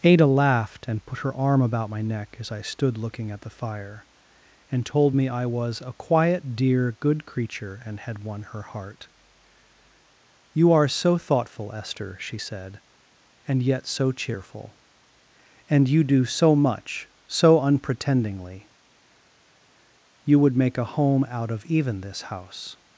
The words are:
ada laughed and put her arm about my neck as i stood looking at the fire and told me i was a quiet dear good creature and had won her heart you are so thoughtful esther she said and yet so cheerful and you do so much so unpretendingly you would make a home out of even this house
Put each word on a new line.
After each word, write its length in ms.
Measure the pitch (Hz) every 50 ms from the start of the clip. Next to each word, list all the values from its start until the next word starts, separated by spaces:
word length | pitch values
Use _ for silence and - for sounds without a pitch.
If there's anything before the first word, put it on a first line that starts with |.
| -
ada 220 | 175 180 160 160
laughed 600 | 139 135 139 143 139 131 117 107 - - - -
and 180 | - 110 107 _
put 140 | - 127 -
her 160 | - 135 131
arm 260 | 127 135 139 139 135
about 280 | 127 117 117 113 113 107
my 120 | 110 107
neck 360 | 107 110 113 107 104 - - -
as 120 | 113 -
i 100 | 113 107
stood 360 | 110 - - - 139 131 120
looking 320 | 110 110 110 - - 113 107
at 120 | 104 101
the 80 | - 110
fire 560 | - - 123 113 107 104 101 101 107 110 - _ _ _ _ _ _ _ _ _ _ _ _ _
and 120 | 131 123 123
told 320 | - - 151 147 143
me 160 | 131 139 135 127
i 160 | 123 123 123
was 380 | 123 120 120 120 120 113 - 127
a 80 | 127
quiet 640 | - _ - - 165 160 165 170 175 175 147 135 117
dear 400 | 110 131 131 127 127 127 123 113 _
good 240 | - 147 156 151 -
creature 560 | - - 127 117 110 - - 110 98 95 107 -
and 160 | 110 107 101
had 240 | - 120 110 101 104
won 180 | 107 104 104 104 -
her 100 | - 107
heart 460 | 101 - - 110 95 98 104 _ - _ _ _ _ _ _ _ _ _ _ _ _ _ _ _ _ _ _ _ _ _ _ _ _ _ _ _ _ _
you 180 | _ 151 165 170
are 160 | 165 156 147
so 300 | 135 - - - 175 175
thoughtful 560 | 170 - - 147 123 113 - - - 107 104 101
esther 420 | 107 104 - - - 104 95 95 -
she 180 | - - -
said 420 | 104 - - 110 95 92 95 98 - _ _ _ _ _ _ _ _ _ _ _ _ _
and 160 | - 135 131 123
yet 240 | 131 131 127 -
so 240 | - - - 135 131
cheerful 640 | 131 - - - 110 98 - - - 107 98 107 _ _ _ _ _ _ _ _ _ _ _ _ _ _ _ _ _ _ _ _
and 180 | 151 143 139
you 160 | 127 143 160 156
do 220 | 131 143 131 127
so 300 | 117 - - 165 160 151
much 520 | 147 143 135 107 - - - - - - _ _ _ _
so 360 | _ - - - 160 165 151
unpretendingly 1120 | 131 143 143 135 - - 127 - - 147 135 127 113 104 98 95 90 90 92 95 - _ _ _ _ _ _ _ _ _ _ _ _ _ _ _ _ _ _ _ _ _ _ _ _ _ _ _ _ _ _ _ _
you 140 | 143 147 143
would 180 | 143 143 127
make 220 | 127 127 123 - -
a 60 | 120
home 420 | - - - 147 139 139 135 135 117
out 220 | 120 120 117 113
of 160 | 113 107 -
even 340 | - 160 160 147 127 107 95
this 220 | 95 101 98 -
house 560 | - - 107 92 92 90 - - - - - _ _ _ _